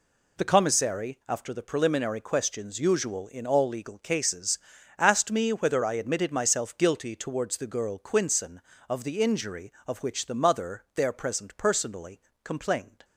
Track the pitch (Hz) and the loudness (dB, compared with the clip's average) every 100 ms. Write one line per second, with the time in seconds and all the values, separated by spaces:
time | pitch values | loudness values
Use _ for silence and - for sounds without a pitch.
0 | _ _ _ - - 190 175 - 123 98 | _ _ _ -8 6 6 6 2 2 -2
1 | 113 131 - 113 - 120 - 143 160 147 | -6 -10 -6 -6 -4 -10 -4 2 2 2
2 | 117 107 - 147 - - 101 101 165 170 | 0 -4 -2 0 0 -6 -10 -2 2 2
3 | 120 95 101 127 120 143 135 117 107 101 | 0 -6 -8 -10 2 4 4 -2 -10 -16
4 | - 165 131 90 90 - - - - - | -4 0 0 -2 -4 -4 -6 -20 -20 2
5 | 185 202 - 220 226 220 156 131 110 113 | 4 4 0 0 0 2 2 2 0 -2
6 | 110 165 175 143 120 127 117 - 170 147 | -2 -2 0 0 2 0 -2 2 2 2
7 | 120 110 - 127 120 - 127 120 110 98 | -6 -8 -6 -4 -4 -4 -4 -4 -4 -6
8 | - 214 175 - 85 90 _ - - 127 | 0 2 2 -2 -2 -16 _ -20 -6 -4
9 | 135 180 226 208 107 87 95 - - 123 | -4 0 2 2 -2 -8 -12 -12 -8 -4
10 | 131 - - 120 165 135 90 101 _ - | -4 -4 -4 4 4 4 -4 -10 _ 0
11 | 131 - 131 113 101 - 208 202 - 98 | 0 0 -4 -4 -8 0 0 2 -2 -8
12 | 85 98 _ _ - 156 - 151 92 _ | -12 -16 _ _ -10 -6 -2 -2 -4 _
13 | - | -20